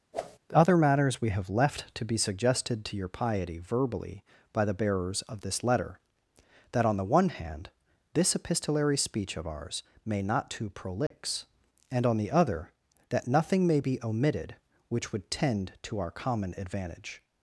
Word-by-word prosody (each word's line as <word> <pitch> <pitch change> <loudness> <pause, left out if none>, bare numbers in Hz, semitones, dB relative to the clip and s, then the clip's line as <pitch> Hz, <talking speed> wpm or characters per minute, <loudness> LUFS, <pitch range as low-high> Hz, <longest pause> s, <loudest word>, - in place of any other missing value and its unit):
"Other 170 +4 +8
matters 140 -4 +5
we 115 - +1
have 100 -2 -3
left 125 +9 +1
to 120 - -5
be 115 0 -1
suggested 110 +2 +1
to 105 - -6
your 95 -2 -4
Piety 95 -5 -3
verbally 95 -1 -3 0.3
by 110 -1 +2
the 105 -1 -1
bearers 95 -1 0
of 105 - -12
this 95 +2 -2
letter, 120 +1 +1 0.7
that 120 -2 +3
on 110 -2 +3
the 95 - -2
one 170 - +5
hand 80 - -10 0.4
this 170 +4 +5
epistolary 150 -4 +1
speech 110 -6 -1
of - - -7
ours 75 -2 -7 0.2
may 105 -2 -2
not 100 +4 -1
too 110 -3 -6
prolix, 95 -1 -4 0.5
and 125 -1 +1
on 120 -2 +4
the 105 -1 -2
other 155 - +2 0.4
that - - -1
nothing 165 +8 +3
may 155 -4 +5
be 130 -4 -1
omitted 115 +7 0 0.3
which 120 -1 -3
would 100 -6 -6
tend 105 - -1
to 110 - -6
our 85 -4 -4
common 105 -9 -3
advantage". 95 -3 -8
110 Hz, 165 wpm, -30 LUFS, 95-135 Hz, 0.7 s, Other